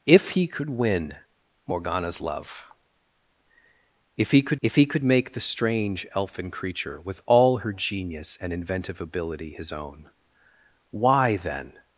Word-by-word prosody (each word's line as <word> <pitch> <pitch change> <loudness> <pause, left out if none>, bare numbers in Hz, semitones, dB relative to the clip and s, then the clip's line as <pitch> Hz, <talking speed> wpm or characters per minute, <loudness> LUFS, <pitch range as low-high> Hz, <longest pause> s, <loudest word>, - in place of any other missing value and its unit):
If 180 +6 +9
he 180 -2 +1
could 145 -3 -6
win 100 - -1 0.5
Morgana's 85 -1 -3
love - - -8 1.5
if 110 - 0
he 140 - +8
could 140 0 -3
if 115 - 0
he 145 - +8
could 145 0 -2
make 130 -1 +3
the - - -6
strange 110 -5 0
elfin 95 -2 -4
creature 90 -5 -6
with 95 +4 -10
all 125 +1 +7
her 105 0 -5
genius 95 -5 -2
and 90 -2 -6
inventive 90 +1 -6
ability 80 -2 -7
his 80 +2 -5
own, 75 0 -12 0.8
why 125 0 +4
then! 90 -2 -7
95 Hz, 140 wpm, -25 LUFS, 85-125 Hz, 1.5 s, If